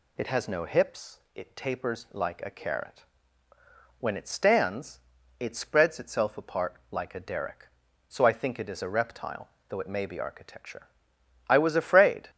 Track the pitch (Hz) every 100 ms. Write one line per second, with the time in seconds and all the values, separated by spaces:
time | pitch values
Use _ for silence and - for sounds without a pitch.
0 | _ - 120 127 107 90 85 160 190 -
1 | - - _ - - - 135 127 123 113
2 | - 101 87 87 101 - 90 64 50 -
3 | _ _ _ _ _ _ - - - _
4 | 117 98 - - 196 226 98 104 - -
5 | _ _ _ _ 120 117 - 151 160 -
6 | 117 - 107 - - 95 90 - _ 92
7 | 87 92 90 87 60 - - _ _ _
8 | _ - 120 113 135 120 101 90 92 107
9 | 117 - - 73 - _ _ 101 90 101
10 | 95 85 58 - - - - - - _
11 | _ _ _ _ - 135 160 156 - 185
12 | 196 - -